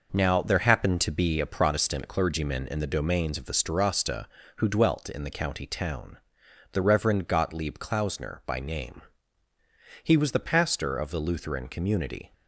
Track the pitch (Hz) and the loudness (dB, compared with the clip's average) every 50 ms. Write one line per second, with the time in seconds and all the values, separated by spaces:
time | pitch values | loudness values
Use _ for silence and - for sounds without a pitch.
0 | _ _ - 98 95 92 90 90 - 110 101 95 - 123 113 - - 98 90 87 | _ _ 0 2 4 4 4 2 4 4 2 4 6 4 4 4 4 2 2 2
1 | - - 76 82 90 85 80 78 71 - - - 85 78 73 76 - - - 69 | 0 -2 0 0 2 2 2 0 -2 -4 0 2 2 2 4 2 0 0 -2 -4
2 | - - - - 95 90 76 78 76 71 65 64 65 - - 76 76 71 69 78 | -6 -4 0 0 0 2 2 0 -2 -2 -2 -2 -4 -4 -4 -4 -2 0 0 0
3 | 73 82 90 87 82 78 73 76 - - - - - - 80 90 101 101 90 - | 2 2 2 2 0 -2 -4 -6 -6 -4 -2 -2 0 0 0 0 0 2 0 0
4 | - - 60 55 52 - - - - - _ - 113 104 101 104 113 95 64 60 | -2 -2 -4 -6 -8 -14 -18 -20 -20 -20 _ -2 0 0 4 4 4 2 2 -2
5 | - - - 73 73 69 - - 82 71 - - 71 - - - 92 - 143 120 | -8 -10 -8 -6 -6 -6 -4 -4 -4 -4 -4 -8 -8 -8 -6 -4 -4 -4 -4 -6
6 | - - - - _ _ _ _ _ - - - - _ - 98 92 101 107 104 | -10 -14 -18 -20 _ _ _ _ _ -20 -20 -20 -20 _ -2 2 4 4 4 6
7 | - 113 104 98 85 - 92 82 80 - 80 80 80 76 71 - - - 110 107 | 4 2 2 2 0 0 2 2 2 0 -2 -4 -4 -4 -6 -8 -6 -4 -2 -2
8 | 107 98 - - 65 50 50 - _ - 64 65 65 76 80 76 - - - - | 0 -2 -4 -6 -8 -10 -10 -12 _ -6 -4 -4 -4 -4 -6 -6 -6 -8 -12 -18
9 | - - _ _ _ _ _ _ _ _ _ _ _ _ _ _ _ - - - | -20 -20 _ _ _ _ _ _ _ _ _ _ _ _ _ _ _ -20 -20 -10
10 | _ - 160 151 151 143 - - - - - 165 170 - - - 78 69 67 62 | _ 4 4 4 4 2 0 -2 -2 2 2 2 2 2 0 -2 -2 -4 -2 -4
11 | 76 71 87 80 78 85 87 78 - 80 71 65 64 65 - 82 87 98 107 92 | -4 -4 -2 -2 0 0 -2 -2 -2 -4 -4 -4 -6 -8 -6 -2 0 0 0 0
12 | 73 65 - - - - _ _ _ | 0 -4 -6 -10 -12 -16 _ _ _